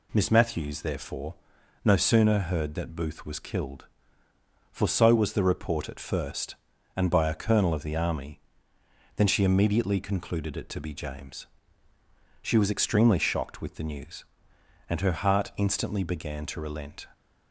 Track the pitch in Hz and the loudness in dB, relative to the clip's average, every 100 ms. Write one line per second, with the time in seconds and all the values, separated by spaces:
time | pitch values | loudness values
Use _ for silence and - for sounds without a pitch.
0 | _ 110 - 113 113 - 73 73 - 69 | _ 0 6 4 4 0 -4 -4 -6 -6
1 | - 69 73 - _ _ _ _ 113 98 | -8 -8 -8 -10 _ _ _ _ 2 4
2 | - 113 107 104 85 87 76 76 80 82 | 6 6 6 4 0 -2 -2 -4 -8 -4
3 | 80 - 78 76 - 95 69 69 - _ | -4 -4 -10 -10 -6 -4 -4 -8 -18 _
4 | _ _ _ _ _ _ _ - 104 - | _ _ _ _ _ _ _ -2 -2 6
5 | 117 117 104 - 92 87 - 80 78 73 | 6 6 2 2 2 0 -2 -4 -4 -12
6 | - 90 71 - - - _ _ _ - | -4 -4 -4 -8 -10 -14 _ _ _ -2
7 | 92 82 78 76 - 113 92 80 78 78 | 2 2 2 -2 2 2 4 0 -2 -2
8 | 85 78 71 73 _ _ _ _ _ _ | -2 -2 -6 -16 _ _ _ _ _ _
9 | _ - 104 - 95 95 104 107 101 101 | _ 0 2 4 4 4 4 2 0 -2
10 | - 98 - 85 76 73 71 - 76 71 | -2 -6 -2 -4 -4 -8 -8 -8 -8 -8
11 | 71 67 67 - - _ _ _ _ _ | -8 -10 -14 -16 -18 _ _ _ _ _
12 | _ _ _ - - 110 101 104 - 107 | _ _ _ -16 0 2 2 0 0 4
13 | 117 90 - - 65 - 78 - 80 73 | 4 4 0 -2 -6 -8 -10 -6 -6 -6
14 | - - - _ _ _ _ _ _ 85 | -10 -16 -20 _ _ _ _ _ _ -2
15 | 95 85 98 98 - - 101 - 92 101 | 0 0 2 2 0 -2 -2 0 -2 -2
16 | 90 85 78 73 76 - 78 76 73 - | -2 -4 -4 -6 -6 -6 -6 -6 -10 -14
17 | - _ _ _ _ | -20 _ _ _ _